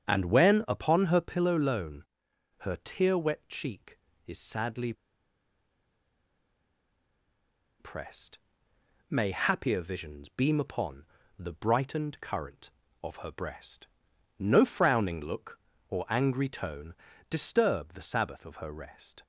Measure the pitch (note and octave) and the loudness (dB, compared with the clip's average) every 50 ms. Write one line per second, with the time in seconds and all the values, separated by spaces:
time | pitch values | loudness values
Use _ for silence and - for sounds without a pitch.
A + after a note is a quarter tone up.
0 | _ - G2+ G2 F#2 F2 F#2+ B2+ E3 G3 G#3 G#3+ A3+ - - - - - D#3+ F3+ | _ 2 2 2 2 4 6 8 8 8 6 4 2 -2 -4 -2 2 2 4 4
1 | G3 D#3+ F3 F3 E3+ - - F3+ F3 F3+ F3 D#3+ C#3+ C#3 B2+ G#2 F2 D#2 D2 C#2+ | 4 4 4 2 2 0 -2 0 2 2 2 2 2 2 0 0 -2 -6 -10 -12
2 | - _ _ _ _ _ _ _ _ _ _ _ - G2 F2+ - _ - - - | -16 _ _ _ _ _ _ _ _ _ _ _ -4 -4 -4 -4 _ -14 -2 0
3 | F#3+ F#3+ F#3+ F3 D#3 D#3 D3+ - _ _ - - - C#3 G2+ - _ - - _ | 2 2 2 2 0 -2 -2 -4 _ _ -10 -6 -6 -6 -6 -8 _ -20 -20 _
4 | _ _ _ _ _ - E2+ - - - - A2 A2+ A#2+ A2+ B2 B2 A#2+ A2 _ | _ _ _ _ _ -12 -10 -8 -8 -4 -2 -2 -2 -2 -2 -4 -6 -6 -6 _
5 | _ _ _ _ _ _ _ _ _ _ _ _ _ _ _ _ _ _ _ _ | _ _ _ _ _ _ _ _ _ _ _ _ _ _ _ _ _ _ _ _
6 | _ _ _ _ _ _ _ _ _ _ _ _ _ _ _ _ _ _ _ _ | _ _ _ _ _ _ _ _ _ _ _ _ _ _ _ _ _ _ _ _
7 | _ _ _ _ _ _ _ _ _ _ _ _ _ _ _ _ - - - D#2 | _ _ _ _ _ _ _ _ _ _ _ _ _ _ _ _ -20 -10 -10 -10
8 | - - - - - - - _ _ _ _ _ _ _ _ _ _ _ _ _ | -10 -10 -14 -16 -16 -16 -18 _ _ _ _ _ _ _ _ _ _ _ _ _
9 | _ _ D#3 B2+ G#2+ G2 F#2 - - - F#3+ - - C3 G#2+ F2+ F2 F2 F#2 F2 | _ _ -2 0 0 0 0 0 0 0 0 2 2 0 0 0 0 -4 -6 -6
10 | - D2+ D2 D2 C#2+ - _ - C3 D3+ D3+ D3 C#3+ - - - G2+ D2+ C2+ C2+ | -6 -10 -12 -14 -16 -12 _ 2 2 4 4 2 0 -2 -2 -4 -4 -4 -6 -12
11 | - _ _ _ _ _ _ - F2+ F2 D#2 - - A2 A#2 B2+ C3+ C3+ - D3+ | -20 _ _ _ _ _ _ -10 -10 -8 -8 -2 2 4 4 4 2 -2 -4 -4
12 | D3+ D3 C#3+ - - - - F2 D2 C2+ C#2+ _ - - _ _ _ _ _ _ | -4 -6 -8 -10 -8 -6 -4 -4 -4 -6 -12 _ -20 -20 _ _ _ _ _ _
13 | - E2 - - - E2 D2+ - F2+ D#2 - - - - - - - _ _ _ | -10 -10 -10 -8 -10 -10 -8 -6 -8 -8 -8 -12 -16 -16 -16 -16 -18 _ _ _
14 | _ _ _ _ _ _ _ _ F#2+ G2+ A#2 F3 C4 - - - F#3 D3+ C3 A#2 | _ _ _ _ _ _ _ _ 2 6 6 6 6 6 4 4 4 6 6 4
15 | G#2 F#2 E2+ D#2+ D2 D#2 - - _ - - _ _ _ _ _ _ _ G2+ F2+ | 4 2 -2 -4 -4 -6 -6 -6 _ -16 -20 _ _ _ _ _ _ _ -4 -4
16 | F2+ - A2 B2 C#3 C3+ B2 C3 C#3 C3+ - - - E2+ D2 C#2+ D2+ E2 - _ | -2 0 0 2 2 2 2 0 -2 -4 -4 -6 -6 -6 -6 -8 -12 -14 -16 _
17 | - - - - - _ - D#3 - - - A#3 A#3 G3 A#2 E2+ D2+ D#2+ - F2 | -20 -20 -20 -20 -8 _ -4 -2 -2 2 4 4 4 4 2 0 -2 -8 -12 -10
18 | - - - A#2 G#2+ D#2 D2 - - E2 - - - D#2 D2+ D#2 D2+ D2 - - | -8 -2 0 0 0 -2 -4 -14 -14 -16 -12 -10 -10 -8 -8 -10 -12 -14 -16 -18
19 | - - - - - | -18 -18 -18 -18 -20